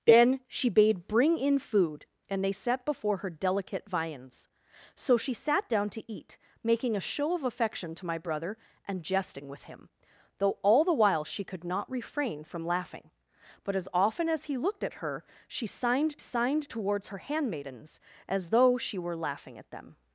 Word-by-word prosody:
Then 240 +3 +9
she 245 - 0
bade 210 -4 +5
bring 265 +10 +4
in 280 -1 +3
food, 180 - +1 0.2
and 195 -1 -1
they 195 - +2
set 245 +6 -2
before 215 -9 0
her 190 +1 -5
delicate 190 +4 -2
viands; 160 -9 -5 0.5
so 255 - +4
she 240 +2 -2
sat 295 +5 0
down 205 -3 +2
to 220 - -8
eat, 215 - -12 0.2
making 230 -1 +2
a 195 - -3
show 300 +4 0
of 340 - -5
affection 220 -9 -2
to 175 +3 -11
my 165 -1 -2
brother 165 +5 -4 0.3
and 190 -3 -4
jesting 185 -6 -2
with 140 +1 -12
him, - - -16 0.5
though 200 0 +2
all 220 +9 +7
the 350 0 +3
while 205 - +4
she 200 +6 -5
could 185 -2 -10
not 185 +3 -3
refrain 250 - -4
from 165 +1 -8
laughing; 175 +1 -3 0.5
but 200 - -2
as 190 -1 -2
often 215 - +2
as 320 -3 -1
he 285 -3 -2
looked 385 - -2
at - - -5
her, - - -4 0.2
she 235 - -4
signed 270 +8 0
signed 270 +5 -1
towards 205 -2 -2
her 195 -1 -8
handmaidens 155 - -5 0.3
as 190 -3 -2
though 250 +3 +6
she 210 -5 -4
were 175 -1 -4
laughing 145 -4 -6
at - - -18
them. - - -13
205 Hz, 185 wpm, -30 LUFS, 180-250 Hz, 0.5 s, Then